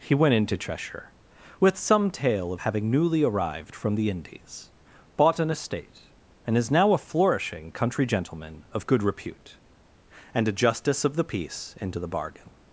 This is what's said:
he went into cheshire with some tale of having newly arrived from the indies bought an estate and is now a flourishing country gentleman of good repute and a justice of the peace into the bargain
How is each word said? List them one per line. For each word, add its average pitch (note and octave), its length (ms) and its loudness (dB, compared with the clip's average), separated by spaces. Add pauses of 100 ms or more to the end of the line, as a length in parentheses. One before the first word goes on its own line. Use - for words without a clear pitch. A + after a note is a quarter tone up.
he - 140 2
went C#3+ 180 4
into G#2+ 240 2
cheshire - 560 -10 (460)
with F#3+ 180 4
some G#3 320 2
tale G#2 420 0
of F2+ 100 -6
having G#2+ 300 -2
newly D#3 360 2
arrived E2 500 -2
from G#2+ 220 -2
the G#2+ 120 2
indies - 640 -8 (460)
bought D#3+ 240 4
an D#3+ 100 0
estate - 520 -8 (440)
and A2+ 100 2
is A#2+ 140 0
now F#3+ 220 6
a D#3 120 0
flourishing G#2+ 680 -2
country B2 340 0
gentleman D#2+ 640 -4
of - 160 -6
good A#2 160 4
repute - 560 -6 (720)
and A2+ 140 2
a G#2+ 60 0
justice A#2+ 500 0
of C#3+ 140 0
the E3 80 0
peace - 560 -8
into F#2 180 -4
the F2 100 -6
bargain D#2 440 -8 (200)